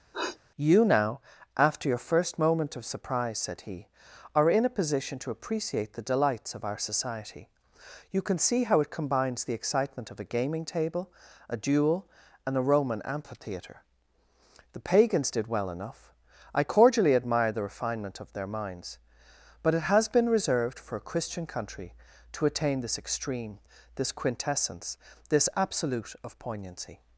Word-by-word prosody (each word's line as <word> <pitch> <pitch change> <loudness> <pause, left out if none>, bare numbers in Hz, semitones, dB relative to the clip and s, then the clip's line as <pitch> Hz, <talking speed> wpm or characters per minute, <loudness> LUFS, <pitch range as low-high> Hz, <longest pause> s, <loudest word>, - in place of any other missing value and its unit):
"You 165 +10 +6
now, 110 - +3 0.4
after 150 -1 +3
your 125 -2 +2
first 170 +6 0
moment 160 -2 +2
of 120 -3 -9
surprise," 120 -4 -3
said - - -4
he, 95 -5 -12 0.5
"are 155 +2 +6
in 220 +3 +5
a 250 -2 -1
position 145 -6 -1
to 130 -2 -6
appreciate 115 - -4
the 115 +2 -6
delights 135 -3 +1
of - - -12
our 105 0 -4
society. 110 0 -4 0.6
You 190 - 0
can 195 -2 -1
see 245 +9 +4
how 165 -10 +4
it 145 - -2
combines 130 -5 -1
the 120 - -3
excitement 135 0 -3
of - - -15
a - - -10
gaming 145 +7 -1
table, 170 +3 -3 0.4
a 120 - -3
duel, 145 - +2 0.4
and 135 0 -2
a 130 - +3
Roman 135 -5 +2
amphitheatre. 130 -10 -9 0.9
The - - -13
Pagans 195 - +5
did 110 -2 -2
well 100 -5 -2
enough; 90 +3 -12 0.4
I 145 - +4
cordially 210 - +7
admire 120 -2 +2
the 105 -2 -3
refinement 105 -1 -6
of - - -14
their 95 -1 -6
minds; 95 - -8 0.6
but 160 0 +4
it 165 +3 0
has 215 +2 +6
been 235 +1 +4
reserved 130 - +2
for 115 - -9
a 105 - -10
Christian 170 0 -3
country 95 -4 -9 0.4
to - - -1
attain 145 -3 0
this 115 -2 -1
extreme, 115 -7 -5 0.4
this 135 -1 -1
quintessence, 130 - -2 0.3
this 150 -2 +5
absolute 155 - -1
of - - -13
poignancy. 95 - -10
135 Hz, 155 wpm, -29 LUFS, 115-160 Hz, 0.9 s, cordially